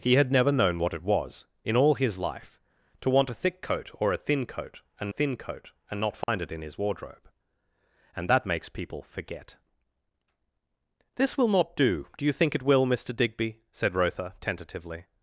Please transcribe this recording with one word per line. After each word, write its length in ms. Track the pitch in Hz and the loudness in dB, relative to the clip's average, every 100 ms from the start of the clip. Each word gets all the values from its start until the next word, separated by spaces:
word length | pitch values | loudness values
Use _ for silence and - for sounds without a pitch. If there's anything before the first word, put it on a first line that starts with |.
He 140 | 127 | 4
had 160 | 127 135 | 4 4
never 200 | 131 127 | 4 4
known 280 | 139 95 85 | 4 2 2
what 160 | 85 | 0
it 80 | 80 | -2
was, 420 | 87 95 67 - - _ | 0 0 -2 -12 -20 _
in 140 | 107 113 | 0 2
all 160 | 147 | 4
his 240 | 147 127 92 | 2 0 -2
life, 420 | 85 67 - _ _ _ _ _ | -4 -6 -16 _ _ _ _ _
to 80 | 131 | 2
want 200 | 131 131 | 2 2
a 60 | |
thick 260 | 117 - - | -2 -4 -4
coat 300 | - 87 - | -4 -4 -4
or 180 | - 107 | -2 0
a 60 | 90 | 0
thin 300 | - 147 127 | 0 -2 -2
coat 340 | - 67 - _ _ | -8 -10 -16 _ _
and 120 | 101 | -8
thin 300 | - 147 127 | -2 -4 -4
coat 340 | - - - _ _ | -8 -12 -14 _ _
and 120 | 104 | -4
not 160 | 107 - | -4 -4
find 240 | - 104 | -4 -4
it 100 | 85 | -4
in 120 | 82 | -6
his 140 | 78 - | -8 -4
wardrobe; 540 | 104 92 - - _ _ _ _ _ _ _ _ _ - | -4 -4 -10 -16 _ _ _ _ _ _ _ _ _ -8
and 120 | 90 | 0
that 160 | 127 | 2
makes 240 | 95 85 - | 2 -4 -4
people 320 | - 87 78 | -12 -10 -10
forget. 540 | - - 87 82 - - _ _ _ _ _ _ _ _ _ _ _ _ _ _ _ | -10 -12 -10 -12 -12 -20 _ _ _ _ _ _ _ _ _ _ _ _ _ _ _
"This 220 | - 262 - | -2 -2 2
will 100 | 233 | 4
not 300 | 196 170 - | 4 2 2
do, 320 | 131 82 - - | 2 2 -6 -2
do 80 | |
you 80 | 143 | -2
think 220 | - 160 | 2 0
it 80 | 139 | 2
will, 240 | 131 135 131 | 4 4 4
Mister 260 | 123 - | 0 -4
Digby?" 480 | 120 120 - 113 107 _ | -2 -2 0 -4 -6 _
said 220 | - 107 | -4 -2
Rotha 400 | 92 90 - 92 - | 2 0 0 -10 -8
tentatively. 640 | - 85 85 90 82 82 - _ | -6 -6 -8 -10 -10 -12 -14 _